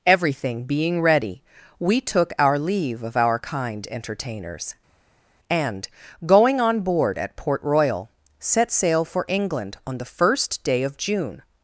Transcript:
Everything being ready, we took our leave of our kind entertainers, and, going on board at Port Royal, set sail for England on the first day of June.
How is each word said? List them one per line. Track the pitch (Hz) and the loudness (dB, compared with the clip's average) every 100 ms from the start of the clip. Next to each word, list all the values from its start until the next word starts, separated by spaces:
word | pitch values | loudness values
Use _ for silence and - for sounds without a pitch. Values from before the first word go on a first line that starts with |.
Everything | - 185 170 135 131 117 | 4 4 2 -2 -6 -6
being | 127 143 165 175 | -4 -2 -2 0
ready, | 165 156 110 90 _ - - _ | 2 2 0 -10 _ -20 -20 _
we | 175 240 | 0 0
took | - 185 170 - | 0 0 0 2
our | 143 143 | 2 2
leave | 160 202 143 113 | -2 -2 -2 -4
of | 113 | -4
our | 120 117 113 | 2 2 0
kind | - 143 123 107 104 | -4 -6 -4 -6 -8
entertainers, | 120 - 107 127 110 85 82 - - _ _ _ _ _ _ _ | -10 -8 -10 -8 -8 -10 -10 -12 -14 _ _ _ _ _ _ _
and, | 170 139 98 - - - - | -2 -2 -6 -12 -18 -20 -12
going | 165 196 240 269 | 6 6 6 4
on | 226 226 | 0 0
board | 185 170 117 95 | 0 2 2 0
at | 95 - | -6 -6
Port | - 139 | -4 -2
Royal, | 143 151 143 95 101 _ _ _ | 2 2 2 0 -6 _ _ _
set | - 226 233 | -2 0 0
sail | - 175 160 | 0 2 2
for | 165 185 - | 0 -4 -2
England | 196 202 147 98 - | -2 -2 -4 -6 -10
on | - 127 | -10 -8
the | |
first | 123 - 180 277 - - | -10 2 2 2 -4 -6
day | - 127 | 0 0
of | 135 139 | 0 -4
June. | - 208 131 71 _ _ | -4 -2 -4 -8 _ _